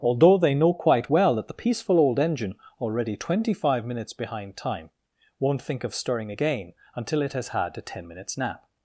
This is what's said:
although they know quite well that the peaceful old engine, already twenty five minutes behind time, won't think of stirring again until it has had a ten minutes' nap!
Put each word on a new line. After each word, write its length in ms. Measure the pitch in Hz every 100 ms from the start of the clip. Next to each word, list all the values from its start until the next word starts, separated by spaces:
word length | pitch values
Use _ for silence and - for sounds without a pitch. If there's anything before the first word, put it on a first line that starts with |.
although 360 | 120 123 170 190
they 180 | 165
know 180 | 139 165
quite 380 | 175 160 123 -
well 260 | 160 190 113
that 120 | -
the 60 |
peaceful 460 | - 233 240 - 175
old 180 | 143 120
engine, 380 | 160 139 101 - - _
already 380 | 117 113 110 101
twenty 340 | - 190 226
five 320 | 202 147 127
minutes 300 | 117 120 107
behind 420 | - 117 110 101 -
time, 340 | 131 95 80 _ _ _ _ _
won't 220 | 135 139
think 220 | - 131
of 100 | 113
stirring 380 | - - 117 107
again 420 | 104 151 123 87 _ _
until 260 | - 113 151
it 120 | 139
has 160 | 131 117
had 280 | 110 87 -
a 60 |
ten 260 | - - 85
minutes' 300 | 85 92 -
nap! 320 | 123 80 _ _